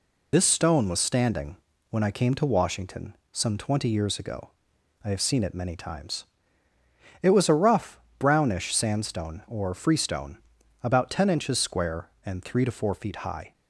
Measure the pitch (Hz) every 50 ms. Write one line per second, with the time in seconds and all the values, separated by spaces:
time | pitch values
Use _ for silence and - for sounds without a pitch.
0 | _ _ _ _ _ _ - 160 190 - - - - 165 165 147 110 95 85 -
1 | - - - 127 123 120 98 - 71 73 95 _ _ _ _ _ _ _ - 113
2 | 107 101 - - 123 123 131 - 160 143 110 90 90 - - - 92 - - -
3 | 90 98 - _ _ _ _ - - 117 104 101 - - - - - 120 107 104
4 | 104 101 - - - - 62 - - - _ _ _ _ _ _ _ _ _ _
5 | - 107 98 92 - - 147 131 101 87 - 87 90 92 82 - - 85 82 76
6 | - - - - - _ _ _ _ _ _ _ _ _ _ _ _ _ _ _
7 | _ - - - - 185 190 208 170 - 156 151 190 226 233 175 - - - _
8 | _ _ _ _ 135 139 147 156 151 123 95 85 - - - - - 110 107 107
9 | 107 - - 90 82 80 80 90 - - 117 107 98 92 - - - 165 160 143
10 | - - 82 71 71 71 - - _ _ _ _ _ _ _ _ - 120 131 127
11 | 123 - - - 196 202 175 143 - - 127 - - - - 95 87 82 82 82
12 | - _ _ _ _ 101 95 92 - - - 123 127 123 - - - 104 92 -
13 | - 104 - - - 95 87 80 - - _ _ _